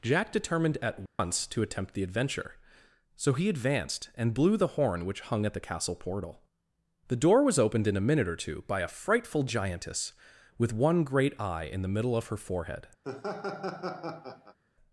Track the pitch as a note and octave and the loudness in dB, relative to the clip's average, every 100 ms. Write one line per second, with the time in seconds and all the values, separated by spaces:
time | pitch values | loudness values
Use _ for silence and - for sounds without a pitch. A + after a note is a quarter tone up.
0 | A2+ D#3+ A3 G#3+ - E3 E3 D3 A2+ - | 2 2 2 -4 0 2 2 2 -2 -4
1 | F#2+ - F2 - - - G#2+ - F#2+ - | -10 -4 -2 -2 -2 -2 -2 -2 -6 -4
2 | F#2 G#2 C#3 - - - - - - _ | -2 0 0 -2 -8 -16 -20 -20 -20 _
3 | _ - D3 B2+ G3 D#3+ B2 C#3 D2+ - | _ 0 2 4 2 2 2 0 -2 -6
4 | - - A#2 A2+ E3+ G#3+ - - C3 F2 | -8 0 0 4 4 4 2 2 2 2
5 | F2+ G2 - A2 G#2 F#2 - D#2+ - F2 | -4 -6 -2 0 0 -2 -6 -4 -4 -6
6 | F2+ G2 E2+ - _ _ _ _ _ _ | -4 -4 -6 -14 _ _ _ _ _ _
7 | - B2 D#3 A#3 C#4+ E3+ A2 A2+ G#2 G2+ | -4 2 6 6 6 4 4 4 2 2
8 | G#2+ D#3 F2+ E2 - D2 - G2 F2 - | 2 2 2 -2 -6 -8 -4 -2 -2 -6
9 | - A3+ A#3 D#3 C3 A2+ F#2+ E2+ - - | 0 0 2 -2 0 0 -2 -4 -6 -6
10 | - - - - - - A#2 A2 D3 F3 | -8 -12 -20 -20 -20 -2 0 2 4 4
11 | C#3+ C3+ C3+ - G2+ E2 D#2+ F#2 F#2 G2+ | 4 4 2 0 -4 -4 -4 -4 0 0
12 | B2 A#2 - G#2+ - F2+ D#2+ - - _ | 0 0 -2 -8 -4 -4 -4 -8 -12 _
13 | C#3 - G#3 G3+ G3 - F#3+ F3 F3 - | -12 -8 -8 -6 -8 -6 -8 -6 -8 -8
14 | E3+ D#3+ C3 - G2+ _ _ _ _ | -10 -10 -14 -18 -20 _ _ _ _